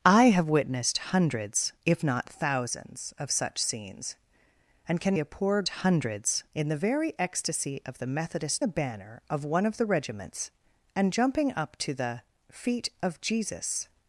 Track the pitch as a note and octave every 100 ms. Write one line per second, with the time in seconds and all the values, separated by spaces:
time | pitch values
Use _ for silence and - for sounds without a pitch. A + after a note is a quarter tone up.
0 | - G#3 B3+ F#3 D#3 D3+ C3+ B2+ A#2 -
1 | - F#3 E3 A2+ G#2 - - _ - E3+
2 | D3+ B2 - - D3+ C3+ B2 - - -
3 | - - D3 - B2+ - - A#2 G2+ G2
4 | - - _ _ _ _ _ _ - E3+
5 | G3 F#3 D3 - G3 G3+ F3+ - F#3 E3+
6 | B2 G#2 - - - D3+ D3+ D3+ G3 C#4+
7 | D#4+ - F3+ - F3+ D#3 D3 C#3 - -
8 | B2+ C#3+ E3 D#3+ D3+ - C4 E3 C3+ G#2+
9 | G2 A#2 _ D3+ C#3+ E3 G#3+ G#3+ A3 F3
10 | - G#2+ - - - _ _ _ _ -
11 | G3 G3 B3+ C#4+ C#4+ G#3 D3+ - - C3+
12 | B2 A#2 _ _ _ - - A#3+ - _
13 | F#3 - - A3+ G3+ - - - - _